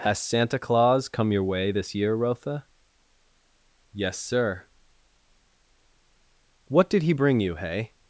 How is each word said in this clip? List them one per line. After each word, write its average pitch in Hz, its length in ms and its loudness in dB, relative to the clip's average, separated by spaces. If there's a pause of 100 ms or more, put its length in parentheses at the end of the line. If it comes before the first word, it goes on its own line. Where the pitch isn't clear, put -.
Has 104 160 0
Santa 117 400 0
Claus 123 540 2
come 110 200 -2
your 101 140 2
way 95 280 -2
this 98 260 -4
year, 104 180 0
Rotha?" 123 520 -4 (1300)
"Yes, 98 280 -4
sir." 110 480 -4 (2000)
"What 165 200 4
did 196 140 2
he 165 120 2
bring 135 280 4
you, 90 160 -2
hey?" 87 380 -6 (160)